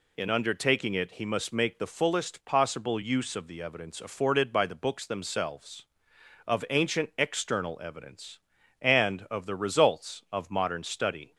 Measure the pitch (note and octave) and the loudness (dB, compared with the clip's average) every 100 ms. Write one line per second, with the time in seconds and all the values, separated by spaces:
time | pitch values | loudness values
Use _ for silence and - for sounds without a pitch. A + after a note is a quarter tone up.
0 | _ - F#2+ A2+ A2+ G#2 C3+ C3+ A#2 F#2+ | _ -6 0 2 0 0 2 2 2 -2
1 | F2+ - G#2+ G#2+ - A#2 A#2 _ G2+ - | -2 -6 -4 -2 -2 0 0 _ -8 0
2 | E3 F3 - - - C3+ C3+ B2 A2+ A2 | 2 2 -2 -12 0 2 2 0 -4 -4
3 | G#2 B2+ A#2 G#2 E2 E2+ E2 E2 E2 - | 0 -2 -2 -8 -8 -10 -10 -10 -12 -12
4 | - - C3+ C#3 B2+ A2 F#2+ F2 C3 - | -14 0 4 4 4 2 2 0 -4 -4
5 | - G#2 F#2 - D#2+ D2 - - _ _ | -6 -6 -4 -2 -2 -6 -16 -20 _ _
6 | _ _ - - - A#2 - C#3 D#3+ D#3+ | _ _ -20 -14 -2 -2 2 0 2 0
7 | D#3 - C#3+ - - A2 F2 D#2+ E2 D#2+ | -2 -2 -2 -2 -2 -2 -2 -6 -10 -12
8 | C#2 - - - _ _ _ _ B2+ C3 | -18 -16 -18 -18 _ _ _ _ 6 6
9 | G#2 F#2+ F#2+ G#2+ F#2 F#2+ G2+ A#2+ C#3+ D#2+ | 6 0 -4 -6 -4 -2 0 6 6 4
10 | - - _ G2+ E2+ G2 F#2 E2+ E2 - | -12 -16 _ -6 -2 0 0 -2 -6 -2
11 | G#2+ D#2+ D2 | -2 -2 -14